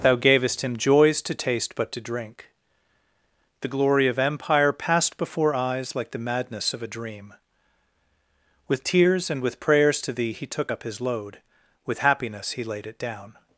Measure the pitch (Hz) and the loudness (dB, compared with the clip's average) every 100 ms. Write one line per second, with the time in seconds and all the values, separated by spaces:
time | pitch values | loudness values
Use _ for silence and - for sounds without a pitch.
0 | 135 127 135 135 123 - 131 117 135 143 | 4 4 6 6 2 -4 -6 -2 4 6
1 | 151 151 - 156 - 117 - - 113 - | 6 2 -6 -4 -2 -2 -4 -4 -6 -6
2 | 110 120 110 - - _ _ _ _ _ | -8 -8 -8 -16 -20 _ _ _ _ _
3 | _ _ _ _ _ _ 135 135 139 139 | _ _ _ _ _ _ -6 0 2 4
4 | 135 123 135 147 - 151 143 139 - 170 | 2 2 0 -2 0 4 4 0 0 0
5 | - - 165 - 151 131 127 131 127 131 | 0 -4 -6 0 0 0 -2 -4 -4 -6
6 | 113 120 120 123 120 107 - 117 113 113 | -6 -6 -4 -4 -4 -6 -6 -6 -10 -8
7 | 113 104 101 - _ _ _ _ _ _ | -10 -12 -18 -20 _ _ _ _ _ _
8 | _ _ _ _ _ _ - 135 - 180 | _ _ _ _ _ _ -4 -2 2 4
9 | 180 185 - 139 123 - - 147 147 139 | 4 2 -2 -2 -2 -2 4 6 6 2
10 | - 123 117 107 131 - 147 117 117 104 | -4 -4 -4 -4 -8 -6 -4 -6 -8 -6
11 | 123 117 101 - _ _ _ _ - 113 | -4 -4 -8 -16 _ _ _ _ -8 2
12 | 139 139 120 104 - - 110 104 107 - | 2 2 -2 -8 -10 -8 -6 -8 -10 -8
13 | 120 107 101 - _ | -8 -8 -16 -20 _